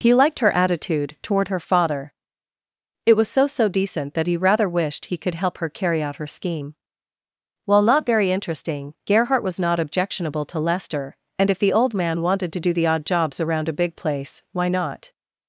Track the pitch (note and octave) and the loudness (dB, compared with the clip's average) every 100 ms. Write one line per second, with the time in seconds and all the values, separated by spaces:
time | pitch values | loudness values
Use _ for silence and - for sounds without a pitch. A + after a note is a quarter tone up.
0 | A3+ B3 D4 - A3 F3+ F3+ E3+ - D#3 | 6 6 4 2 2 2 0 0 0 -2
1 | C#3+ - - G3 F#3+ F#3 - F3+ E3 C#3+ | -2 -8 -2 0 0 -4 0 2 2 -2
2 | C#3+ _ _ _ _ _ _ _ _ _ | -8 _ _ _ _ _ _ _ _ _
3 | - G#3+ G#3+ - A3+ - G#3+ F#3+ F#3+ - | 4 4 4 2 0 2 0 2 -2 -4
4 | C#3+ D#3+ E3 E3+ F#3 G#3 G3 F3 D#3 - | -4 -2 -2 2 2 2 2 0 -2 -4
5 | - F3 F#3 E3 F#3 - D#3+ - F#3 D#3+ | -6 -4 -4 -2 -4 -4 -8 -2 -2 0
6 | D3 C#3+ D3 - F3+ E3 C#3+ D3 _ _ | -2 -6 -10 -6 -6 -6 -8 -14 _ _
7 | _ _ _ _ _ _ - G#3 G#3 D4 | _ _ _ _ _ _ 2 4 6 2
8 | G3+ A3 F#3+ F#3 - D#3+ - D3 C#3 - | 2 2 2 0 -2 -6 -4 -6 -8 -14
9 | - G#3 A#3 C4 F#3+ F3 F3 E3+ D#3 - | 0 2 2 0 -2 -2 0 0 0 -2
10 | F#3+ - E3 D3+ C#3+ D#3+ E3 F3+ - D3 | -2 -4 -4 -4 -4 -2 -2 -2 -4 -6
11 | C#3 - _ - G3 F#3+ G3+ G3 B3 G#3 | -6 -12 _ -2 0 2 2 2 0 0
12 | E3+ E3 E3+ F#3+ F3+ F3+ F3 E3+ D#3+ D#3+ | -2 0 0 -2 -2 -2 0 0 0 0
13 | D3+ F3 D#3+ - D#3+ D#3+ D#3 D3+ F3 - | 0 0 0 -2 -2 -2 -2 -2 -4 -2
14 | D#3+ C#3+ C#3 - _ F3+ F3+ F3+ D#3+ - | -4 -4 -6 -14 _ -4 -2 -2 -4 -8
15 | - _ _ _ | -16 _ _ _